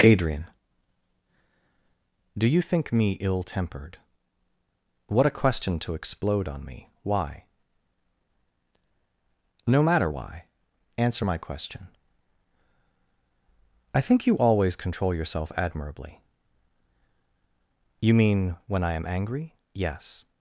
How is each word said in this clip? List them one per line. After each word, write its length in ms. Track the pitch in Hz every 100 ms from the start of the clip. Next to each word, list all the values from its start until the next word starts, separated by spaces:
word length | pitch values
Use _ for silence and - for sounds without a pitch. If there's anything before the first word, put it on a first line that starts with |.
Adrian: 440 | 110 101 82 76 82 _ _ _ _ _ _ _ _ _ _ _ _ _ _ _ _ _ _
do 120 | - 113
you 160 | 165
think 280 | - 170 147
me 200 | 117 107 95
ill 240 | 98 92
tempered?" 560 | 87 98 87 69 71 - _ _ _ _ _ _ _ _ _ _
"What 220 | _ 104 143
a 100 | -
question 400 | 135 - - 85
to 160 | -
explode 540 | 80 - - 101 104 92
on 180 | 71
me! 240 | 67 64 - _
Why?" 420 | - 101 76 71 _ _ _ _ _ _ _ _ _ _ _ _ _ _ _ _ _ _ _ _ _ _ -
"No 160 | 135
matter 260 | 156 170 85
why. 380 | 71 52 - _ _ _ _ _ -
Answer 280 | 120 -
my 160 | 98 82
question." 480 | - 69 - - 92 _ _ _ _ _ _ _ _ _ _ _ _ _ _ _ _ _ _ _ _
"I 80 | 135
think 240 | - 247 -
you 100 | 220
always 380 | 120 107 95
control 400 | - 90 - 92
yourself 360 | 85 78 82 78 -
admirably." 640 | 90 78 73 71 78 - _ _ _ _ _ _ _ _ _ _ _ _ _ _ _ _ _ _
"You 140 | 110
mean 440 | 113 110 101 92 85 -
when 160 | 98
I 100 | 87
am 140 | 82 85
angry?" 480 | 90 104 135 160 _ _
"Yes." 540 | - 87 69 - - _ _